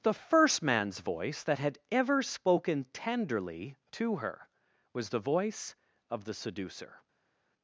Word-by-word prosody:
The 220 -2 +3
first 315 - +6
man's 110 -9 +2
voice 140 - -4
that 150 -3 +1
had 145 0 -2
ever 265 +2 +4
spoken 175 - +1
tenderly 130 - -4 0.2
to 225 -2 -1
her - - -7 0.5
was 120 -4 -5
the 120 - -1
voice 180 - -1 0.3
of 115 -3 -6
the 110 0 -7
seducer. 95 -3 -9
145 Hz, 135 wpm, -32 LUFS, -, 0.5 s, first